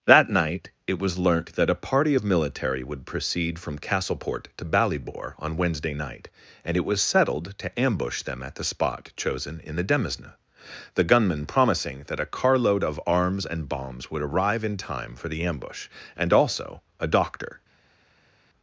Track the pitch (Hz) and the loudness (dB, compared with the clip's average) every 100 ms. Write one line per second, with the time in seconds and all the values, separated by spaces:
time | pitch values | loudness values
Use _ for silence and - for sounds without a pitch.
0 | - 143 139 98 78 85 - _ - 90 | 8 6 8 2 2 -2 -8 _ -4 -2
1 | 95 87 90 85 80 - 85 87 - 135 | 0 2 4 4 0 0 0 0 0 0
2 | 151 135 104 90 73 67 67 65 64 71 | 2 2 4 2 2 -2 -4 -4 -6 -8
3 | 65 82 - 87 82 82 - 73 - 98 | -6 -6 -2 -2 -2 -4 -8 -8 -2 -2
4 | - 82 - 62 - - 82 98 113 76 | -2 -4 -4 -6 -8 -10 0 2 2 0
5 | 62 - - - 78 80 87 76 78 73 | -6 -8 -10 -6 -4 0 0 0 -4 -4
6 | 69 55 - _ - - - 85 90 101 | -6 -10 -18 _ -20 -10 -2 0 2 0
7 | - 190 160 69 90 - 92 - 131 92 | 2 4 2 0 -4 -8 -8 0 0 0
8 | 62 - - 64 65 - 78 - 69 58 | -2 -4 -6 -8 -8 -6 -6 0 0 0
9 | - - - 65 78 80 80 80 95 143 | -12 -6 -4 -4 -6 -10 -6 -4 0 0
10 | 82 67 - - _ _ - - - - | 0 -4 -12 -20 _ _ -18 -18 -4 0
11 | 85 120 101 76 73 135 123 85 78 67 | 6 6 6 0 0 4 4 2 -2 -8
12 | 71 76 76 - 127 131 113 101 82 76 | -8 -6 -4 0 4 4 4 4 0 -2
13 | 85 87 90 98 87 82 71 67 67 62 | 2 2 4 0 -4 -4 -4 -4 -6 -10
14 | - 78 73 82 98 110 107 101 - 65 | -8 -4 0 2 2 0 -2 -4 -6 -6
15 | 57 62 80 78 87 76 50 - - - | -8 -8 -6 -2 -2 -2 -8 -12 -14 -18
16 | - - 87 107 139 - - - _ _ | -16 -4 4 6 4 -2 -8 -12 _ _
17 | 82 98 - - - - _ _ _ _ | 0 2 2 -4 -14 -14 _ _ _ _
18 | _ _ _ _ _ _ | _ _ _ _ _ _